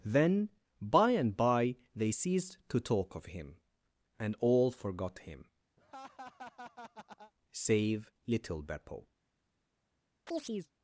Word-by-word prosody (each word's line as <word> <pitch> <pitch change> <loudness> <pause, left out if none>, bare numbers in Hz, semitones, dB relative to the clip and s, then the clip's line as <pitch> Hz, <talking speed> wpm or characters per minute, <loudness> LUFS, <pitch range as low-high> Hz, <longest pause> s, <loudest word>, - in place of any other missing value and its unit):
Then 165 - +4 0.3
by 205 - +6
and 115 - +2
by 120 +2 +3 0.2
they 110 0 0
ceased 185 - -1
to 125 - +1
talk 95 -5 -2
of - - -12
him, - - -13 0.6
and 110 -1 -4
all 125 +1 +5
forgot 95 -6 -7
him, - - -17 2.1
save 110 0 0
little 110 -10 -3
Beppo. 75 - -12
115 Hz, 95 wpm, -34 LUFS, 105-130 Hz, 2.1 s, by